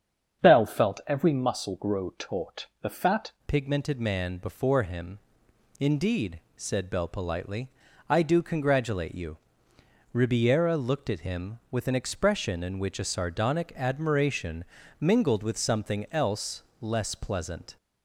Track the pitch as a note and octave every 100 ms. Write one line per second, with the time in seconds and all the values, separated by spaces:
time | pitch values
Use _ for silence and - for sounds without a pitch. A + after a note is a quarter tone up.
0 | _ _ _ _ F#3 C3+ G#2 - G#2+ -
1 | - D3 F3 C3+ B2+ - - F#2 G2+ G2
2 | F2+ _ - F#2+ D#2+ - - _ G#2+ -
3 | F3+ G#3+ - _ - D3 C3+ C#3+ C#3 C3
4 | A2+ F#2+ F2+ F2+ - - C3 C3+ F2+ F2
5 | E2+ G2+ _ _ _ _ _ _ C#3+ D3
6 | F#3+ A#3 G2+ E2 _ _ - G#2 F#2 F#2+
7 | F2 - F2 E2+ F#2 G#2 C3 _ _ -
8 | - D#3 D#3 E3+ - E3 C#3+ C#3 A#2+ F#2+
9 | E2+ F2 E2 D#2 _ _ _ _ _ _
10 | _ A#2+ B2 A#2+ A#2 C#3+ E3+ E3 A#2+ C#3
11 | - F#2 F#2 F2+ F#2+ A2+ _ B2 C3+ C3
12 | - - G3 G3+ - F2 F2+ F#2+ F#2+ -
13 | G2 - F2 F2 A2 D#3+ E3 - B2+ C3+
14 | D#3+ C#3+ C#3+ B2 F2 D#2+ E2+ - - _
15 | D3+ A#3+ F3 G#2+ G#2+ - - A2 G2+ G#2
16 | G#2 D#3+ A#2 G#2 - - _ _ A2 A2+
17 | G2 - - F#2+ E2 E2+ - - _ _